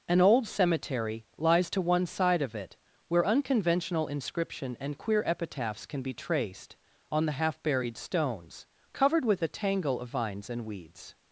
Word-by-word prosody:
An 175 +1 +4
old 220 +6 +7
cemetery 130 - 0
lies 165 +2 +4
to 190 - 0
one 180 0 +2
side 180 -1 +2
of 125 -6 -3
it; 100 -4 -8 0.3
where 175 0 +3
unconventional 180 - +2
inscription 145 -2 -4
and 140 +1 -5
queer 215 -1 +1
epitaphs 125 - -3
can 140 - -6
be 130 0 -4
traced 120 - -4 0.3
on 155 +1 +2
the 150 - -1
half 160 +2 -1
buried 130 -6 -1
stones, 125 - -3 0.3
covered 280 +1 +3
with 205 -5 +2
a 165 - +2
tangle 190 -11 -1
of 125 -1 -8
vines 105 -2 -4
and 120 -2 -5
weeds. 90 -6 -11
160 Hz, 165 wpm, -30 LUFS, 120-180 Hz, 0.3 s, old